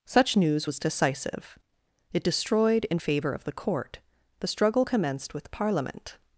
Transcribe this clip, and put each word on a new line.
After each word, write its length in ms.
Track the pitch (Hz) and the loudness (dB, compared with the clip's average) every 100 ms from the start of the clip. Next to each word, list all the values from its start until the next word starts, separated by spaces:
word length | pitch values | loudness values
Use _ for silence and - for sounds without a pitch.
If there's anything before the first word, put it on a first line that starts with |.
Such 320 | - 247 262 202 | 4 4 4 4
news 300 | 165 151 | 4 2
was 140 | 151 - | -2 -2
decisive; 800 | 160 - 147 135 - - - - _ _ _ _ _ | -4 0 0 0 -8 -10 -14 -20 _ _ _ _ _
it 100 | - | -2
destroyed, 640 | 180 - - 220 220 226 | 0 -2 0 2 4 2
in 140 | - 170 | 0 -2
favor 360 | - 147 147 | 0 0 0
of 120 | - | -4
the 80 | - | -8
court, 480 | - - 147 - - _ _ _ _ | -6 -4 -2 -4 -14 _ _ _ _
the 80 | 190 | -8
struggle 360 | - 214 233 | 0 2 2
commenced 520 | 254 247 151 135 - | 2 2 0 -2 -8
with 180 | 143 - | -10 -10
parliament. 680 | - 214 180 131 - - - _ | -4 -2 0 -2 -10 -16 -20 _